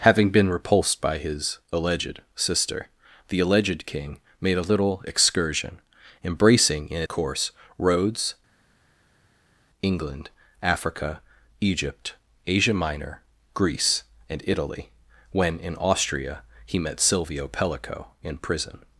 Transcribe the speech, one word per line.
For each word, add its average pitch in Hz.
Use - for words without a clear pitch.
Having 107
been 101
repulsed 90
by 78
his 73
(alleged) 85
sister, -
the 90
alleged 92
king 73
made 92
a 90
little 98
excursion, -
embracing 87
in 82
course -
Rhodes, 90
England, 82
Africa, 82
Egypt, 85
Asia 101
Minor, 76
Greece, -
and 78
Italy. 82
When 85
in 85
Austria 69
he -
met 78
Silvio 78
Pellico -
in 80
prison. -